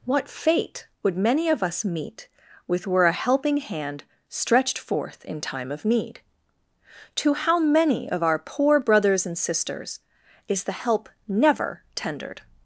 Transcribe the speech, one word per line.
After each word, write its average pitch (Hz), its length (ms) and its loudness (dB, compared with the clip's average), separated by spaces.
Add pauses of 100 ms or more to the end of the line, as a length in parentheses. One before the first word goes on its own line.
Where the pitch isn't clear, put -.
What 277 220 0
fate - 600 -2 (160)
would 180 140 2
many 269 320 2
of 294 120 0
us 175 240 -4
meet 160 420 -6 (400)
with 180 200 -2
were 185 180 4
a 170 60 6
helping 269 460 0
hand 147 460 -6 (260)
stretched - 480 0
forth - 480 -6
in 156 160 -8
time 131 300 -8
of 147 140 -10
need? 214 360 0 (960)
To 294 180 2
how 330 260 2
many 311 500 2
of 170 140 -2
our 160 160 2
poor 294 400 2
brothers 202 460 4
and 170 120 -6
sisters - 640 -6 (480)
is 196 160 -2
the - 80 -4
help 220 380 -2 (180)
never 202 560 2 (120)
tendered! - 460 -8 (240)